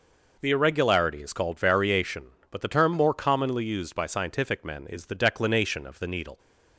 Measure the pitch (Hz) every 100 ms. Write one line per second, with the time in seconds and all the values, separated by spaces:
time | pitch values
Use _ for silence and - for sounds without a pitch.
0 | _ _ _ _ 139 139 151 151 127 92
1 | 82 73 71 - 85 85 95 95 101 98
2 | 90 - - _ _ 101 - 143 160 170
3 | 151 139 143 135 135 123 110 104 85 -
4 | 82 101 87 - 82 - 82 73 69 87
5 | - 95 - - 110 113 104 - 69 -
6 | 90 90 80 - _ _ _